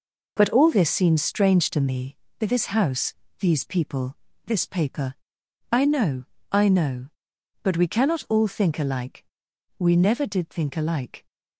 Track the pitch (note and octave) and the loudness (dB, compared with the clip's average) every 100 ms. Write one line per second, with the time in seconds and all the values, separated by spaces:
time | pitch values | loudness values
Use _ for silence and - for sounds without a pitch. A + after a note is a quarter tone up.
0 | _ _ _ - G3+ B3+ D#4+ B3 E3+ - | _ _ _ 0 2 4 4 4 0 2
1 | F3 D#3+ - - G3 F#3 - D3+ C3+ B2+ | 2 2 -2 0 2 4 2 -2 -2 -4
2 | C3 - _ _ G3+ A#3+ - G#3+ E3 C3 | -8 -14 _ _ -4 -2 -2 0 0 -2
3 | - - - _ F3+ D3+ - F#3 D3+ C3+ | -6 -10 -20 _ 0 0 -2 -4 -2 -4
4 | B2+ - - _ - A3 - F#3 C#3+ - | -6 -10 -20 _ -6 -4 -4 -4 -4 -2
5 | C3+ - _ _ _ _ _ B3 C#4+ D4 | -6 -8 _ _ _ _ _ 0 2 2
6 | F#3 C3 - _ _ G3+ G#3 F#3 D3 B2 | 0 -2 -10 _ _ 2 4 2 0 -4
7 | C3 _ _ _ _ _ G3 E3 F3 A3 | -12 _ _ _ _ _ -2 0 0 2
8 | C#4 E4 - A3 A3 - F#3 D3+ C#3 C3 | 0 -2 -2 0 0 0 -2 0 -4 -4
9 | B2 - _ _ _ _ _ _ F3 F3 | -8 -14 _ _ _ _ _ _ 2 4
10 | F#3 A#3 G3 F#3+ E3 - D3 D#3+ D#3 D#3+ | 2 0 -2 -4 -4 -4 -4 -4 -4 -4
11 | B2 - _ _ _ | -6 -14 _ _ _